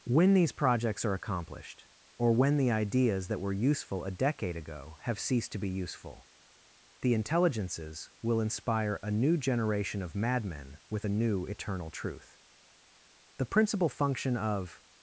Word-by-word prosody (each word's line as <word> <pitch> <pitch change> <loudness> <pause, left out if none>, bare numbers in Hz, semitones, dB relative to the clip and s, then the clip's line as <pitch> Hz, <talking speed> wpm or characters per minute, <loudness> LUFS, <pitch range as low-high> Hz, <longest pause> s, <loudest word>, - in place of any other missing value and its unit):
When 165 +10 +6
these 180 -4 +5
projects 120 -5 +1
are 100 - +1
accomplished, 95 -3 -7 0.3
or 120 -1 +4
when 135 +5 +5
the 130 -3 +3
ideas 110 -3 +2
that - - -2
were 100 +1 -2
useful 105 -4 0
a 95 - -4
decade 95 - -1
ago 80 -1 -11
have 120 -3 -3
ceased 125 -3 0
to 105 - -5
be 95 - -3
useful, 95 -2 -8 0.7
the 125 - +3
Intelligences 110 - 0
will 115 0 +1
inspire 110 -1 -1
a 105 - -3
new 135 +11 +3
generation 110 - 0
of 90 -3 -8
madmen 100 - -3
with 105 0 -4
a 105 - -2
new 105 -3 0
eternal 95 -4 -6
truth. - - -9 1.0
The 130 - 0
principal 205 - +3
function 135 -2 0
of 100 -5 -3
110 Hz, 150 wpm, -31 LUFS, 95-125 Hz, 1.0 s, When